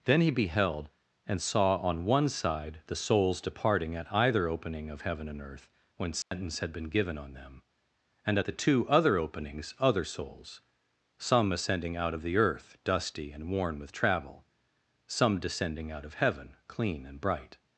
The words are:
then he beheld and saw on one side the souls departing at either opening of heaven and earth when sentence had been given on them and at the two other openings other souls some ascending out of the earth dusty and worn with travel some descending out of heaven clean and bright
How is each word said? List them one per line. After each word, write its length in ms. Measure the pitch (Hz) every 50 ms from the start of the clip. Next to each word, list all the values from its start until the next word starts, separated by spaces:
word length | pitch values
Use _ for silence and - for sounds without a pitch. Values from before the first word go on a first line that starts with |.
| _
then 160 | - 131 165
he 100 | 170 160
beheld 580 | 127 131 107 85 80 107 98 90 76 76 76 - _ _ _ _ _ _ _
and 140 | - 104 90
saw 360 | - - - 113 98 95 95
on 280 | 90 - 90 85 80 85
one 220 | 98 127 143 151
side 520 | 139 - - - 87 80 78 76 78 78 78 _
the 80 | - 87
souls 440 | - - - 113 104 95 92 90 -
departing 560 | - - - - - 110 104 90 82 80 82
at 160 | 82 82 -
either 360 | 101 104 120 131 117 107 87
opening 420 | 82 82 78 - 82 80 78 76 76
of 120 | 76 73
heaven 280 | - 87 82 78 78 76
and 120 | 76 73
earth 280 | 71 69 69 67 - _ _ _ _ _ _
when 160 | - 95 85 76
sentence 460 | - - _ 92 90 95 85 80 -
had 140 | 95 85 76
been 160 | 82 80 80
given 280 | - 107 101 87 80
on 160 | 73 71 69 67
them 280 | 67 67 67 65 65 _ _ _ _ _ _ _ _ _ _ _ _ _
and 140 | 107 104
at 80 | 101 92
the 80 | - -
two 340 | - - 156 143 123 113
other 300 | - 139 160 165 147 101
openings 580 | 87 80 78 - 80 76 71 71 76 78 - - _
other 240 | 131 135 110 95 78
souls 560 | - - - 69 67 - - - - - - _ _ _ _ _ _ _ _ _ _ _
some 340 | _ - - 131 120 107 98
ascending 460 | 90 85 - - 98 87 85 85 85
out 160 | 85 85 82 82
of 100 | 80 78
the 140 | 85 87
earth 400 | 104 110 92 76 - - - - _ _
dusty 480 | - 92 90 - - - - 76 71 73
and 180 | 76 78 87
worn 260 | 95 95 92 85 78
with 140 | 73 73 71
travel 540 | - - - 107 92 82 69 67 65 - _ _ _ _ _ _ _ _ _ _ _ _ _
some 360 | - - - 127 113 101 90
descending 500 | 85 87 - - 95 82 78 80 80 80
out 140 | 78 76 73
of 100 | 87 -
heaven 400 | - 147 127 90 69 64 64 - _ _ -
clean 360 | - - 117 104 82 71 65
and 140 | 67 69 71
bright 380 | 95 98 85 71 - - - _ _ _ _